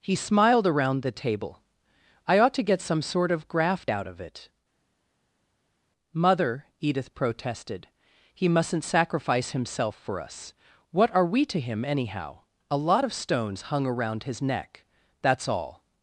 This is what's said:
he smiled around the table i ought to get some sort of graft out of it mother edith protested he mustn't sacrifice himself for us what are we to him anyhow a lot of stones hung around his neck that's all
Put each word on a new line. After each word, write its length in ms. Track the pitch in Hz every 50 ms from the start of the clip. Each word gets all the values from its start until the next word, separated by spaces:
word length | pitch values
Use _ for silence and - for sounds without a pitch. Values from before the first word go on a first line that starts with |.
| -
he 120 | - 190
smiled 500 | - - - 208 208 208 233 247 240 196
around 380 | 185 147 147 135 131 135 135 127
the 80 | 131
table 500 | - - - 127 107 104 107 78 - _ _ _ _ _ _ _ _ _ _ _ _ _ _
i 120 | - 180 202
ought 160 | 226 262 -
to 80 | - 214
get 180 | 196 196 175
some 220 | - - 170 156 143
sort 280 | - - 180 180 170
of 160 | 175 160 156
graft 440 | _ - 165 160 175 190 180 - -
out 180 | 107 101 95
of 140 | 92 90 87
it 260 | 90 76 _ - - _ _ _ _ _ _ _ _ _ _ _ _ _ _ _ _ _ _ _ _ _ _ _ _ _ _ _ _ _ _ _ _ _ -
mother 520 | 160 170 185 190 180 175 123 117 143 - _ _ _
edith 360 | - 147 135 135 127 - _
protested 720 | - 139 120 113 - - 123 110 - - - 107 90 - _ _ _ _ _ _ _ _ _
he 160 | _ - 185
mustn't 360 | 175 170 165 165 - - 160 -
sacrifice 680 | - - 170 170 - - 151 - - 127 127 123 -
himself 460 | - 135 123 - - - 120 107 -
for 260 | _ _ - 101 87
us 320 | 71 - - - - - _ _ _ _ _ _ _ _
what 200 | - 175 226 233 -
are 100 | 185 180
we 180 | 170 190 262 294
to 140 | - - 170
him 240 | 120 120 110 107 123
anyhow 580 | 139 147 143 123 107 101 98 80 71 69 - _ _ _ _ _ _
a 80 | 143
lot 280 | 143 151 160 185 233 277
of 100 | 233 -
stones 580 | - - - 165 123 113 104 98 92 - -
hung 140 | 147 143 139
around 380 | 131 120 120 120 110 110 110 -
his 180 | 143 117 -
neck 420 | 139 131 131 95 - _ - - _ _ _ _ _ _ _ _
that's 260 | - 135 131 - - 147
all 360 | 110 90 78 62 - _ _ _ _ _